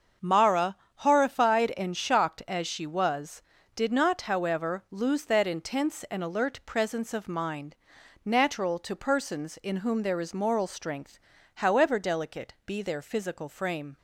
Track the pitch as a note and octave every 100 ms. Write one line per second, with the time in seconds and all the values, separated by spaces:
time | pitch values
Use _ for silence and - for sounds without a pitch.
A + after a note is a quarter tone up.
0 | _ _ F3+ F#3+ A3 F3 F3+ - _ _
1 | C#4+ C#4+ C4+ - A#3 A3 A#3 - F#3 F3
2 | - B3 E3 - - F3+ E3+ - D#3 E3+
3 | F#3 C#3+ D3+ - _ _ _ - A3 B3
4 | E4 - - F#3+ F3 E3 E3 F#3 _ G3
5 | B3 C#4+ - A3 G3 E3+ - C4 D4+ -
6 | - G3 E3+ F#3+ C4+ - - A#3 A3 A#3
7 | A3+ A3 G3+ E3+ E3 D3+ C#3+ _ _ -
8 | - _ G#3 A#3 C#4+ - F#3 E3+ - F#3
9 | - C#4 - D#3+ D#3+ - G3 F#3+ A3 A3+
10 | G3+ F3 E3+ F#3 G#3+ A3+ F#3+ - E3 C#3+
11 | - - _ _ _ - G3 A3 D#4 A3+
12 | F#3+ E3 D#3 D#3 - - - G3+ F#3 D3+
13 | - A3+ F#3 E3 D3+ - F#3 E3 D3 C#3